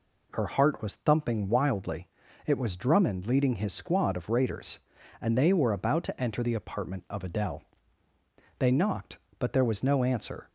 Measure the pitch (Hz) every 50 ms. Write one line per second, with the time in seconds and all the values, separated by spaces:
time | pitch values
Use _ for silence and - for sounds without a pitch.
0 | _ _ _ _ _ _ - - 104 - - - 139 151 - - - 104 - _
1 | _ 151 151 160 - - 117 107 101 95 110 127 139 147 113 98 98 92 80 76
2 | 90 _ _ _ _ - - - - - 143 107 127 110 87 90 - 123 156 -
3 | 190 117 95 92 90 107 127 139 139 135 120 90 107 98 - - - - 170 196
4 | 165 113 87 87 87 - 113 123 131 101 82 - - - - - _ _ _ -
5 | - - - - 113 117 113 123 139 175 196 180 139 117 104 95 - 110 131 170
6 | - - - - 127 117 - - 117 120 117 110 _ - - 104 95 - 95 95
7 | - _ - 104 - 90 82 104 104 92 73 - - _ _ _ _ _ _ _
8 | _ _ _ _ _ _ _ _ _ _ _ _ 131 127 127 143 185 214 113 107
9 | - _ - - _ _ - _ 131 120 - 131 131 117 110 - - - 143 135
10 | 123 127 127 123 - - - - - _